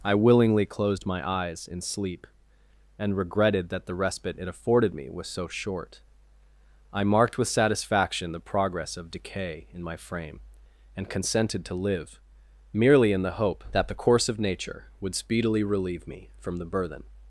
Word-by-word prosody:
I 100 0 +3
willingly 110 -1 +7
closed 100 -2 -2
my 90 -2 -3
eyes 90 -2 -3
in 90 - -8
sleep, 95 -1 -5 0.7
and 100 -1 -2
regretted 100 -1 +2
that 95 +1 -6
the 90 - -7
respite 95 -1 -3
it 90 - -8
afforded 110 +1 +2
me 70 -2 -11
was - - -9
so - - -6
short. - - -7 0.9
I 100 - -1
marked 105 +4 +4
with 125 -3 +2
satisfaction 100 -5 +2
the 85 - -8
progress 95 -1 -2
of 85 -2 -13
decay 90 -4 -9
in 90 -1 -12
my 85 0 -7
frame, 80 -4 -10 0.6
and 95 - -6
consented 105 +1 0
to - - -7
live, 95 -3 -3 0.5
merely 115 0 +7
in 95 - 0
the 95 -1 -3
hope - - -1
that - - +2
the - - -6
course 120 -1 +5
of 120 -3 -3
nature 95 -5 -4
would 95 -2 -6
speedily 110 +2 +1
relieve 95 -4 -3
me - - -15
from 90 +7 -6
the 85 - -7
burthen. 85 -5 -4
95 Hz, 170 wpm, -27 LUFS, 90-105 Hz, 0.9 s, willingly